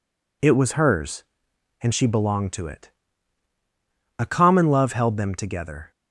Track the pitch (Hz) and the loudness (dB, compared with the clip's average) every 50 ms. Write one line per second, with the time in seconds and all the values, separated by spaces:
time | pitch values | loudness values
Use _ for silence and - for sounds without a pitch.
0 | _ _ _ _ _ _ _ _ - 151 123 131 135 120 - 151 160 143 104 80 | _ _ _ _ _ _ _ _ 2 4 4 4 2 0 0 0 2 2 2 0
1 | 76 76 - - _ _ _ _ _ _ _ _ _ _ _ _ - 120 113 - | -2 -8 -12 -16 _ _ _ _ _ _ _ _ _ _ _ _ -4 -4 -2 0
2 | 131 120 107 110 104 104 101 101 101 92 - - 87 78 67 _ - _ _ _ | 0 0 0 0 0 0 -2 -2 -4 -6 -8 -8 -10 -10 -12 _ -20 _ _ _
3 | _ _ _ _ _ _ _ _ _ _ _ _ _ _ _ _ _ _ _ _ | _ _ _ _ _ _ _ _ _ _ _ _ _ _ _ _ _ _ _ _
4 | _ _ _ - 117 - - - 175 175 185 185 170 151 139 139 135 120 - 120 | _ _ _ -8 -8 -6 2 4 4 6 6 4 4 4 4 2 2 0 0 0
5 | 120 117 107 104 104 98 92 - - 92 92 87 80 78 76 73 78 - _ _ | 0 0 0 -2 -4 -4 -6 -6 -8 -8 -8 -8 -8 -10 -12 -14 -16 -18 _ _
6 | _ _ | _ _